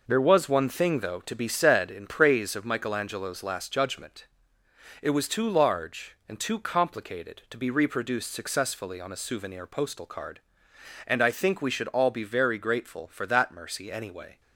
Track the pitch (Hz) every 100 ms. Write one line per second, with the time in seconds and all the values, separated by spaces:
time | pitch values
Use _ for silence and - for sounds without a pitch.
0 | - 131 135 190 151 135 135 - 175 147
1 | 92 90 - 117 117 - 156 113 90 98
2 | 101 - 151 127 101 104 110 113 113 104
3 | 104 104 95 90 98 92 - 135 135 -
4 | 80 - - _ _ _ _ _ - -
5 | 143 143 139 - 226 175 139 90 82 -
6 | - _ - 107 - 220 - 175 175 -
7 | - 90 82 - _ 120 127 135 147 135
8 | 117 120 - - - - 131 - 95 92
9 | 90 90 - 117 95 92 90 - 143 -
10 | 85 - 78 - _ _ _ - - -
11 | - 123 120 - 185 190 135 - 117 123
12 | 131 117 101 120 131 107 110 117 - 85
13 | 80 - 98 123 127 85 82 - 95 101
14 | 107 90 - - _